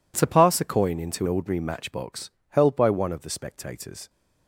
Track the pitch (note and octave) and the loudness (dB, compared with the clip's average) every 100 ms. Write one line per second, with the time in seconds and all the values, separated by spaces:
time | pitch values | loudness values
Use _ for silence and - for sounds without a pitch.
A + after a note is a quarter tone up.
0 | _ - C#3 D#3+ F3 - - A2 F#2+ E2 | _ -2 2 6 6 4 -2 0 0 -2
1 | E2+ - F2+ F#2 F#2 F2+ E2 E2 - - | -6 -4 -2 -2 -2 -4 -4 -6 -10 -10
2 | B1 - - _ _ - D3 C3 A#2 G2 | -10 -12 -16 _ _ 2 2 4 2 2
3 | F#2 E2 D#2 - - - - - - - | -2 -4 -8 -10 -10 -12 -12 -12 -14 -16
4 | - _ _ _ | -20 _ _ _